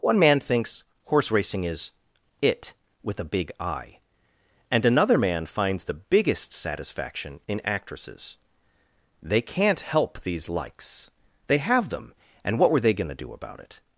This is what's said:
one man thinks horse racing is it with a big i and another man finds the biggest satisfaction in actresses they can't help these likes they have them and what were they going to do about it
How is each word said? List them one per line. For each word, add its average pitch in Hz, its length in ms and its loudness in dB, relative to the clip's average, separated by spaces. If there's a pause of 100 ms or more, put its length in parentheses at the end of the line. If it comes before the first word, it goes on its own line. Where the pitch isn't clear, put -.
one 226 180 2
man 147 200 6
thinks - 440 -2 (220)
horse - 260 2
racing 101 320 0
is 82 280 -4 (500)
it - 320 0 (300)
with 104 160 -6
a 92 40 -4
big 87 360 -2
i 73 400 -8 (720)
and 120 140 2
another 165 320 6
man 87 280 0
finds 98 380 -2
the 82 100 -6
biggest 147 600 0
satisfaction 73 920 -8
in 104 180 -2
actresses - 720 -8 (840)
they 104 200 2
can't 190 400 0
help - 400 -2
these 85 280 -6
likes - 640 -8 (380)
they 147 100 4
have 208 300 0
them 110 240 -10 (320)
and 110 140 0
what 170 120 6
were 143 100 4
they 113 120 4
going 90 160 -2
to 69 60 -8
do 62 180 -12
about - 260 -14
it - 220 -20 (160)